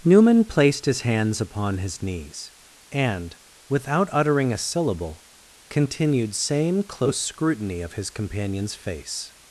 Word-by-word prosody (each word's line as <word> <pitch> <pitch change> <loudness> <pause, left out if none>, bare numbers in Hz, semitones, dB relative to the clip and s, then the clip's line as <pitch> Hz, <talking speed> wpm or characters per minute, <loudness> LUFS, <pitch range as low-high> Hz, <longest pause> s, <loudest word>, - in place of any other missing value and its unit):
Newman 220 +6 +9
placed 145 -5 +3
his 135 -2 +1
hands 110 -2 0
upon 105 -3 -3
his 95 -3 -6
knees, 85 -6 -8 0.4
and, 100 - -2 0.3
without 145 +8 +1
uttering 145 -3 +3
a 110 - -2
syllable, 85 - -3 0.5
continued 140 -6 +1
same 155 - +1
close 200 - -1
scrutiny 105 - -2
of 85 - -10
his 100 -3 -5
companion's 100 0 -5
face. - - -8
120 Hz, 125 wpm, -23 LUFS, 100-150 Hz, 0.5 s, Newman